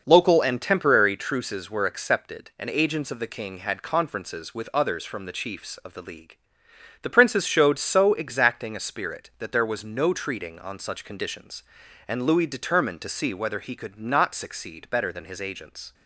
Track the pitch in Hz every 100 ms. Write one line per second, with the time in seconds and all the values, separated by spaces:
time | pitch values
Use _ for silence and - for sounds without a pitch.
0 | - 175 175 165 120 123 - 190 151 120
1 | 101 98 - 123 - 101 87 107 98 -
2 | - 113 - 80 - - 117 135 156 156
3 | 143 120 117 - 101 92 104 98 - 165
4 | 160 101 90 82 82 113 113 143 131 82
5 | - 104 92 - 120 92 - - 92 90
6 | 90 80 82 - _ _ _ - - -
7 | 147 - 247 170 - - 147 143 - 190
8 | 196 - 139 117 120 - 113 107 - -
9 | 90 80 - _ 110 120 113 107 110 113
10 | 165 180 - 113 87 82 92 98 - 95
11 | - 98 98 - - - _ - - -
12 | - 120 131 170 160 131 - 175 123 87
13 | 101 - 143 92 107 101 - 127 110 101
14 | 113 143 180 - - - 92 82 - 120
15 | 98 87 82 92 98 92 78 - - _